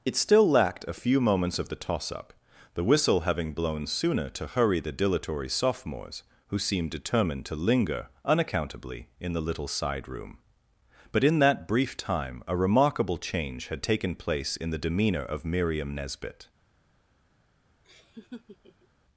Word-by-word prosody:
It - - -2
still 215 0 +7
lacked 110 -10 +4
a - - -6
few 130 +2 +2
moments 95 -6 +2
of - - -4
the - - -5
toss - - -4
up; - - -11 0.4
the 85 - -3
whistle 145 - +5
having 85 -2 -2
blown 80 -1 -3
sooner 170 - 0
to - - -7
hurry 110 -8 +2
the 80 - -6
dilatory 80 -4 -1
sophomores, - - -3 0.2
who 100 - -2
seemed 95 -5 -1
determined 80 - -1
to - - -6
linger, 115 +11 +1 0.2
unaccountably, 65 -2 -1
in 90 -1 -5
the 85 -1 -2
little 80 -3 -4
side 70 -1 -3
room. 65 -2 -11 0.7
But - - +2
in 155 +3 +6
that 140 0 +5
brief 120 +4 +1
time 70 -9 -4
a 90 +1 -1
remarkable 95 - +3
change 65 -6 -5
had - - -7
taken - - 0
place 70 - -3
in 80 0 -5
the 80 - -3
demeanor 90 +5 0
of 75 +2 -7
Miriam 80 -4 -1
Nesbit. 70 -1 -9
85 Hz, 150 wpm, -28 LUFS, 75-110 Hz, 0.7 s, still